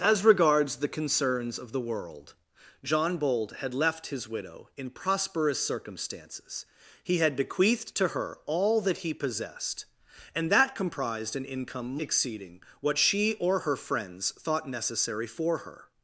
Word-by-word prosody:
As 215 -1 +4
regards 150 - +6
the 145 - -1
concerns 130 -6 0
of 120 -3 -13
the 135 - 0
world, 100 - -7 0.5
John 155 +5 +1
Bold 125 -8 -1
had 130 -2 -4
left 160 +3 +1
his 130 -6 -6
widow 110 0 -9
in 135 -2 -7
prosperous 185 -2 0
circumstances. - - -6 0.4
He 180 -1 +1
had 155 -3 +3
bequeathed 200 - +2
to 190 - +4
her - - -5
all 205 +8 +3
that 190 -2 0
he 165 -4 -3
possessed, 135 -8 -4 0.5
and 165 +2 -1
that 265 +6 +7
comprised 120 - -3
an 135 -1 -4
income 130 0 -6
exceeding 105 - -1 0.2
what 150 +1 0
she 205 +8 +5
or 185 +2 +2
her 145 -3 0
friends 95 -5 -3
thought 155 -2 -3
necessary 115 -2 -1
for 160 +7 -1
her. - - -16
150 Hz, 150 wpm, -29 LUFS, 125-175 Hz, 0.5 s, that